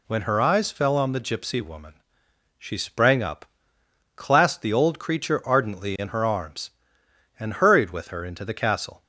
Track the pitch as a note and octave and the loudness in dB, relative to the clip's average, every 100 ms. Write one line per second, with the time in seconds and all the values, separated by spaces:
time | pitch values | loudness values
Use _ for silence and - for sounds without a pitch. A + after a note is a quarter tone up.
0 | _ A2 F#2 G#2+ C3+ G3+ G#3 - C#3 C#3+ | _ -2 0 2 4 2 -2 -2 0 2
1 | C3+ C3 A2+ A2 - B2+ D#2+ D#2 D2+ - | 0 -4 -4 -6 -4 -6 -6 -14 -16 -20
2 | _ _ _ _ _ _ - G2+ - - | _ _ _ _ _ _ -10 -8 -6 4
3 | A#2 C3+ F#2 D2 - _ _ _ _ _ | 4 4 0 -6 -16 _ _ _ _ _
4 | _ - - C#3+ F3 - A2+ A2 D#3+ D#3+ | _ -20 4 4 4 0 0 2 2 0
5 | - D#3+ - D3+ - C3 A2 F#2+ G2+ F#2+ | -6 -4 -2 -4 2 0 0 -6 -6 -4
6 | G2+ A2+ A2+ G2+ D#2+ - - _ _ _ | -4 -2 0 -2 -6 -12 -14 _ _ _
7 | _ _ _ _ A2 G#2 G3 F#3+ F#2+ E2+ | _ _ _ _ -8 2 6 6 2 -6
8 | - E2+ F2 F2 G2+ G#2+ A2+ G2+ - - | -8 -10 -8 -8 -8 -2 0 -2 -4 -14